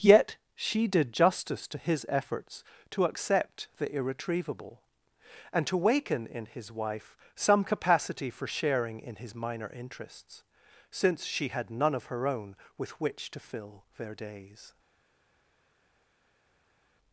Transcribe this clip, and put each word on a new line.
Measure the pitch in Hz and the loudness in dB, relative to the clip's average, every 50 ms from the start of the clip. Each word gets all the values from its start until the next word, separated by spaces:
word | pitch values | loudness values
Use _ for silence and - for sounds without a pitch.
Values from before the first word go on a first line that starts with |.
Yet | - 202 202 220 - - - _ _ _ _ | 12 12 12 12 10 4 -8 _ _ _ _
she | - - - - 214 226 | -8 -6 -2 0 0 0
did | 208 - 170 143 120 113 | 4 4 2 2 2 4
justice | - 170 185 180 - - - 135 - - | 4 4 4 4 0 -6 -8 -8 -8 -8
to | - - | -12 -12
his | 135 - 165 165 135 - - | -8 -2 -2 -2 -2 -2 -2
efforts | 139 139 - - 117 120 - - - - _ - - - - _ | -2 -2 0 -2 -6 -6 -6 -12 -20 -20 _ -20 -20 -20 -18 _
to | - 202 185 | -2 0 0
accept | 160 - - - - 196 190 - - _ - - _ _ | 0 0 -4 0 2 2 2 2 -2 _ -16 -16 _ _
the | - 151 - - | -6 -6 -4 -2
irretrievable, | 143 123 131 131 - - - 170 180 165 - 120 95 101 98 120 - _ _ _ _ _ _ _ _ _ - - - - - - | -4 -4 -4 -4 -4 -4 -2 -2 -2 -2 -4 -8 -8 -10 -14 -16 -18 _ _ _ _ _ _ _ _ _ -20 -20 -20 -20 -2 -2
and | 175 143 | 0 0
to | - 190 | 2 -2
waken | 180 165 214 262 285 285 - 156 123 113 | 2 4 4 4 4 0 0 -4 -4 -4
in | - - 120 110 | -6 -8 -10 -10
his | - - 127 107 - | -8 -12 -14 -12 -10
wife | 113 110 110 110 107 107 - - - _ - - _ | -6 -4 -4 -4 -4 -6 -8 -16 -20 _ -20 -20 _
some | - - - 202 202 190 | -2 4 4 6 4 4
capacity | - - - - 180 175 156 - - 135 - 143 127 | -2 -4 -2 4 4 4 4 4 -4 -8 -6 -6 -8
for | - - 135 | -6 -8 -8
sharing | - - - - 147 139 127 117 113 113 110 | -6 -4 -2 0 0 2 0 0 -2 -6 -10
in | - 127 107 | -12 -12 -12
his | - 127 110 110 | -12 -12 -12 -8
minor | 117 117 117 117 113 110 - | -8 -6 -6 -6 -6 -8 -10
interests, | - 120 123 127 - - 107 101 - - - _ - - _ _ _ _ _ _ - - - _ | -10 -12 -12 -12 -12 -14 -14 -14 -16 -20 -20 _ -20 -20 _ _ _ _ _ _ -20 -20 -20 _
since | - - - 185 170 - - | -4 2 2 2 2 2 -6
she | - - - 151 127 | -6 -4 -4 -4 -2
had | - 131 110 92 | -4 -4 -6 -6
none | 113 120 139 156 147 | -2 0 2 2 2
of | 123 - | 0 -6
her | - 131 120 127 | -6 -6 -2 -2
own | 139 139 117 104 101 98 _ - - _ - | -2 -2 -2 -8 -10 -16 _ -20 -20 _ -8
with | 131 - - - | -8 -8 -6 -4
which | 160 143 143 - - - | -4 -4 -4 -4 -14 -12
to | - 127 | -12 -14
fill | - - - 113 104 104 104 98 - _ _ | -12 -10 -10 -10 -10 -10 -16 -20 -20 _ _
their | - 117 107 107 | -12 -10 -10 -10
days. | - 110 104 107 101 98 98 104 - - - _ _ _ _ _ _ _ _ _ _ _ _ _ _ _ _ _ _ _ _ _ _ _ _ _ _ _ _ _ _ _ _ _ _ _ _ _ _ _ _ _ _ _ _ _ _ _ _ | -10 -10 -10 -10 -14 -16 -18 -20 -20 -20 -20 _ _ _ _ _ _ _ _ _ _ _ _ _ _ _ _ _ _ _ _ _ _ _ _ _ _ _ _ _ _ _ _ _ _ _ _ _ _ _ _ _ _ _ _ _ _ _ _